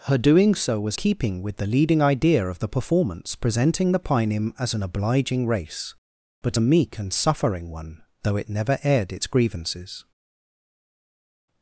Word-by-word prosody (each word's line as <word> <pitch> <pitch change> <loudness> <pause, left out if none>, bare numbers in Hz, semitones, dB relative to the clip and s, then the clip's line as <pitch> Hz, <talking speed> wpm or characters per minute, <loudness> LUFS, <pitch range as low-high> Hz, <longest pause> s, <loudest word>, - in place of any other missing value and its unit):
Her 135 0 +2
doing 175 - +6
so 120 - -1
was 105 0 -3
keeping 120 - -2
with 105 0 -8
the 100 - -3
leading 155 +8 +3
idea 140 - +3
of 90 -1 -8
the 110 - -3
performance, 125 - -2
presenting 155 - +1
the 185 - +1
Paynim 110 -6 -1
as 125 -2 -2
an 110 -3 -3
obliging 120 +7 -1
race; 110 -9 -4 0.5
but 120 -1 -1
a 115 - +2
meek 135 -1 +3
and 100 -2 -7
suffering 95 - 0
one, 80 -1 -14 0.2
though 105 -1 0
it 100 +2 -5
never 110 +6 -1
aired 135 -10 +2
its 95 +2 -3
grievances. 90 - -2
115 Hz, 160 wpm, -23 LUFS, 100-140 Hz, 0.5 s, doing